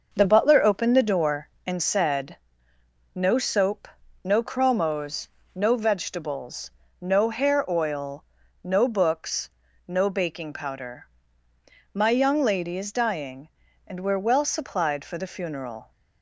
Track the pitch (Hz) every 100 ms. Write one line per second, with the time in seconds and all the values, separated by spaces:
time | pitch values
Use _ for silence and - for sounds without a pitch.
0 | _ - 190 214 277 294 214 202 233 254
1 | 214 190 151 147 - _ - 180 - 202
2 | 160 139 135 - _ _ _ _ _ _
3 | _ 185 180 254 - 214 196 214 - -
4 | - - - 214 233 240 262 233 160 151
5 | 147 - - _ _ 185 208 240 220 202
6 | - 175 151 139 127 - - _ _ _
7 | 180 190 226 220 285 285 - 170 156 147
8 | 143 143 _ _ _ _ 180 190 247 208
9 | 165 165 - - - _ _ _ - 185
10 | 196 190 175 151 156 143 143 131 123 123
11 | - _ _ _ _ _ _ _ _ 196
12 | 214 247 269 302 262 190 170 180 202 -
13 | 233 175 135 131 151 _ _ _ _ 185
14 | 190 196 202 262 294 - 269 190 160 147
15 | - 170 185 - 170 143 127 110 - _
16 | _ _